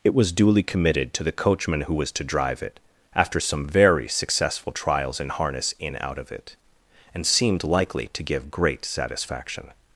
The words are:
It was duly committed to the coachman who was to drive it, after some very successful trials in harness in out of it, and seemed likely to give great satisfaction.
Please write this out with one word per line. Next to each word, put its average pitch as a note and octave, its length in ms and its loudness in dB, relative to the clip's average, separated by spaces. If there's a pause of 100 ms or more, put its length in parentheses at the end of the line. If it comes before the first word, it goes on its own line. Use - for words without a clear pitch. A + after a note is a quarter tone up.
It F#2+ 100 4
was G#2+ 180 4
duly G#2 320 6
committed D#2+ 500 2
to - 100 -4
the D#2+ 80 0
coachman F2+ 500 0
who D2+ 120 -4
was D2+ 200 -2
to - 100 -6
drive C2 400 -2
it, - 160 -10 (340)
after - 260 0
some C#2+ 280 -4
very E2 400 6
successful - 640 -2
trials C#2 480 -2
in C#2 100 -6
harness C#2 500 -4
in C#2 200 -8
out C#2 180 -8
of - 140 -12
it, - 240 -14 (580)
and F2+ 120 -8
seemed G2+ 380 2
likely D#2+ 500 0
to - 100 -8
give C#2 260 -4
great D#2 360 0
satisfaction. - 800 -8 (300)